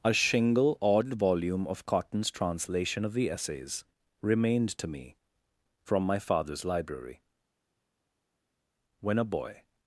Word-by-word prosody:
A 115 0 +4
shingle 120 +5 +5
odd 105 +5 +4
volume 95 -3 +1
of 95 - -7
Cotton's 105 +1 -1
translation 90 +3 -2
of 105 - -4
the 125 +1 +1
Essays 65 - -5 0.4
remained 115 +2 +2
to - - -5
me 65 -5 -12 0.7
from 95 -2 +1
my 100 +1 +1
father's 75 -7 -2
library, 80 -8 -5 1.8
when 105 +2 0
a 115 - +3
boy. 110 - -6
100 Hz, 120 wpm, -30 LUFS, 90-115 Hz, 1.8 s, shingle